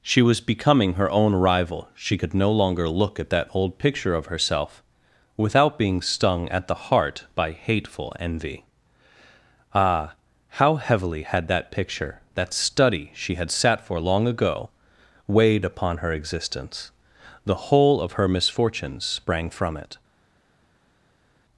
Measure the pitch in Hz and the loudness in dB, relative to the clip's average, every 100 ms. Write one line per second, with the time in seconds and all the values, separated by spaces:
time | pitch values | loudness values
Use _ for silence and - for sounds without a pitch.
0 | - - 120 113 - 123 147 139 98 90 | 2 4 6 4 0 0 4 4 2 0
1 | 98 101 107 95 92 90 87 80 - _ | 2 4 4 4 4 2 0 -6 -12 _
2 | - 98 85 98 98 110 95 87 82 82 | -4 -2 0 0 2 4 2 0 -2 0
3 | 101 - 78 87 - 98 95 - 143 139 | -2 -2 -2 -2 -2 -2 -4 0 -2 0
4 | 95 82 76 82 - 78 73 - _ _ | -2 -2 -4 -4 -2 -2 -4 -10 _ _
5 | _ _ _ - 107 135 147 - 101 92 | _ _ _ -2 2 4 2 2 0 0
6 | - - 104 87 90 92 - 90 - 123 | -4 0 0 0 -2 -6 -4 -8 0 2
7 | 73 - - - 80 80 - 110 - - | 2 -6 -8 -4 -4 -4 -2 -2 -4 -12
8 | - - 85 82 76 - _ _ _ _ | -12 -8 -6 -6 -8 -10 _ _ _ _
9 | _ _ - _ _ _ _ 101 95 85 | _ _ -20 _ _ _ _ 0 2 0
10 | 76 - _ _ _ - 143 156 - 110 | -4 -14 _ _ _ 2 2 2 0 0
11 | 90 78 78 90 82 90 - - 92 - | 0 -6 -4 -4 0 -2 -2 -6 -6 -6
12 | 73 - _ - 90 - - - 131 90 | -8 -10 _ -6 -6 -4 -2 2 2 2
13 | 71 - - 85 85 - 123 113 - 87 | -8 -12 -6 -4 -4 0 2 0 -4 -2
14 | 85 98 117 117 98 - - _ _ _ | 0 2 2 0 -2 -2 -10 _ _ _
15 | _ _ - 104 113 107 92 - 92 80 | _ _ 2 4 6 4 -2 -4 -4 -2
16 | 87 78 76 82 - - 65 - - _ | -4 -4 -6 -8 -8 -10 -12 -14 -18 _
17 | _ _ - - - 95 - 143 143 135 | _ _ -20 -12 -4 -4 2 4 6 2
18 | 87 - 98 92 - - 113 - 76 76 | -2 0 0 2 0 0 -2 -2 -10 -8
19 | - - - 82 82 - 90 78 - - | -8 -6 -4 -4 -4 -4 -4 -4 -12 -20
20 | _ _ _ _ _ _ _ _ _ _ | _ _ _ _ _ _ _ _ _ _
21 | _ _ _ _ _ | _ _ _ _ _